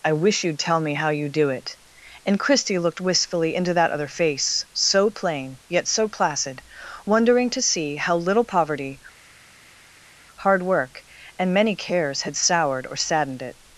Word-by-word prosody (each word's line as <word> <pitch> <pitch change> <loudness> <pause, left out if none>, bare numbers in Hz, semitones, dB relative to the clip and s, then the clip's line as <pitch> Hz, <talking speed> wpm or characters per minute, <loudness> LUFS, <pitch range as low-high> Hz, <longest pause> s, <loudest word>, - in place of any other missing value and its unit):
I 155 - +2
wish 190 +8 +2
you'd 165 -4 -3
tell 165 +1 +1
me 150 -2 -3
how 155 +1 -1
you 150 -1 -3
do 150 0 +1
it;" 130 -2 -7 0.5
and 195 0 +1
Christie 250 -9 +2
looked 170 +1 -3
wistfully 175 -3 +1
into 180 0 -1
that 170 -2 +3
other 150 -1 -4
face, 150 -1 0
so 195 +2 +4
plain, 140 - -6
yet 175 0 -1
so 220 -1 +2
placid, 140 -8 -2 0.4
wondering 240 +3 +3
to 260 +2 -3
see 150 -10 +1
how 170 +3 0
little 195 +8 +1
poverty, 145 - -2 1.4
hard 195 -1 +2
work, 180 -9 -2 0.3
and 185 0 -1
many 210 +1 +3
cares 165 -6 -2
had 145 - -6
soured 150 -7 +2
or - - -12
saddened 145 -6 -1
it. 125 -2 -12
170 Hz, 165 wpm, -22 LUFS, 145-195 Hz, 1.4 s, so